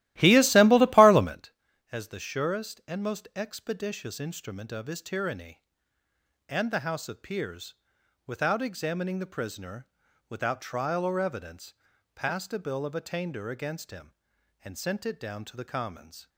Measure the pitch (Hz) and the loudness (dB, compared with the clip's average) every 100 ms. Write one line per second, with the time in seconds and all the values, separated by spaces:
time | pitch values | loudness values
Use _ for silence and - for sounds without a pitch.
0 | _ - 160 247 262 202 214 247 247 - | _ 4 8 8 8 8 10 8 8 10
1 | 214 175 87 - - _ _ _ _ 120 | 10 10 4 -6 -20 _ _ _ _ -10
2 | 104 98 - 139 151 202 214 - - 180 | -10 -12 -8 -4 -2 -4 -8 -16 -10 -6
3 | 208 202 - - 220 - - 202 202 202 | -6 -6 -10 -10 -8 -10 -10 -6 -6 -8
4 | 113 - 147 175 - 95 113 110 117 170 | -10 -8 -8 -8 -10 -10 -10 -10 -8 -12
5 | - 190 190 101 85 - _ _ _ _ | -8 -6 -6 -8 -14 -20 _ _ _ _
6 | _ _ _ _ - 151 226 208 151 160 | _ _ _ _ -8 -6 -4 -4 -4 -6
7 | - 110 - 196 113 87 - - _ _ | -8 -14 -8 -6 -6 -10 -18 -20 _ _
8 | _ _ - 120 151 220 254 185 156 175 | _ _ -14 -4 -2 0 -4 -6 -6 -4
9 | 180 185 185 - 113 - 92 110 - _ | -4 -6 -8 -6 -8 -8 -12 -14 -16 _
10 | _ _ _ 113 120 123 - 123 139 175 | _ _ _ -4 -4 -4 -6 -4 -2 -2
11 | 180 185 190 117 87 82 - _ _ _ | -2 -2 -4 -6 -12 -16 -20 _ _ _
12 | _ - 139 180 - 214 151 135 147 160 | _ -6 -4 -4 -6 -6 -4 -4 -4 -8
13 | - 170 180 123 107 123 143 160 - 92 | -6 -6 -6 -8 -8 -8 -8 -8 -12 -16
14 | 78 _ _ _ _ _ 98 95 175 202 | -16 _ _ _ _ _ -14 -8 -6 -4
15 | 226 175 110 104 110 120 120 135 113 82 | -6 -8 -8 -8 -10 -12 -8 -6 -6 -10
16 | - - - | -18 -20 -20